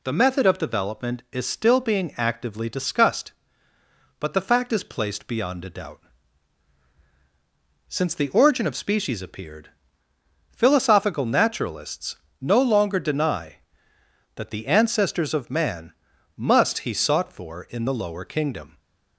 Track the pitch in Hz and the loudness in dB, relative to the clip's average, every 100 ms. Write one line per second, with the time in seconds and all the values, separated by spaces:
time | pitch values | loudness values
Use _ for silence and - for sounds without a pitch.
0 | - 151 247 254 196 185 139 107 98 110 | -2 2 2 4 2 2 -2 -2 -2 -4
1 | 120 120 _ 127 - - 226 254 254 202 | -4 -6 _ -6 -6 0 4 4 2 -2
2 | 180 - 117 - 120 104 113 135 - - | -2 -2 -2 -2 -8 -6 -6 -4 -4 2
3 | 214 - - _ _ _ _ _ _ _ | 2 2 -14 _ _ _ _ _ _ _
4 | _ _ 147 175 - 240 240 226 - - | _ _ -2 -2 2 0 2 -2 -2 -4
5 | 104 101 - 113 92 90 92 90 73 76 | -4 -4 -4 -4 -2 -6 -8 -10 -12 -16
6 | _ _ _ _ _ _ _ _ _ _ | _ _ _ _ _ _ _ _ _ _
7 | _ _ _ _ _ _ _ _ _ - | _ _ _ _ _ _ _ _ _ -4
8 | 180 - 143 196 285 247 180 - - 208 | -4 -2 0 6 4 4 -4 -4 -2 -2
9 | - 101 92 - 82 78 76 _ _ _ | -2 -6 -6 -12 -12 -14 -18 _ _ _
10 | _ _ _ _ _ _ 240 285 - 208 | _ _ _ _ _ _ 4 4 6 4
11 | 202 156 117 135 220 - 101 78 76 - | 4 -2 0 2 0 0 -6 -6 -12 -12
12 | - - _ _ 139 214 262 208 208 196 | -12 -14 _ _ 2 4 4 4 2 0
13 | 151 143 156 95 80 - _ _ _ _ | -2 0 0 -2 -6 -18 _ _ _ _
14 | _ _ _ - 110 107 113 175 226 - | _ _ _ -10 -6 -6 2 2 4 2
15 | 196 - 147 156 117 143 143 85 82 _ | 0 0 -2 -2 -2 -2 -2 -4 -12 _
16 | _ _ _ - 120 254 156 - 127 104 | _ _ _ -6 4 4 4 -2 -4 -2
17 | - 151 180 - 85 85 - 120 117 127 | 0 0 0 -8 -10 -10 -8 -4 -2 -2
18 | 87 82 90 156 151 95 71 _ _ _ | -4 -6 -6 -2 -2 -4 -12 _ _ _
19 | _ | _